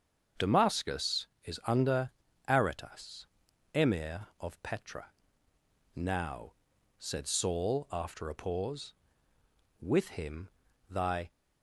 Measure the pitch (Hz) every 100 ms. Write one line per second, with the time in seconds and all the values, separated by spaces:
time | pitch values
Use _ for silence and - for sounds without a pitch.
0 | _ _ _ _ 92 156 220 - - 69
1 | - - - _ - 82 - 120 131 127
2 | 131 _ _ _ - 135 95 - - -
3 | - - - _ _ _ _ 147 151 87
4 | 78 85 107 _ 90 - - - - -
5 | - _ _ _ _ _ _ _ _ -
6 | 90 92 80 62 57 _ _ _ _ _
7 | - 76 71 - 95 85 92 135 143 87
8 | 85 - 78 76 95 90 104 143 - _
9 | _ _ _ _ _ _ _ _ 85 196
10 | - - 76 76 95 _ _ _ _ 92
11 | 90 90 85 _ _ _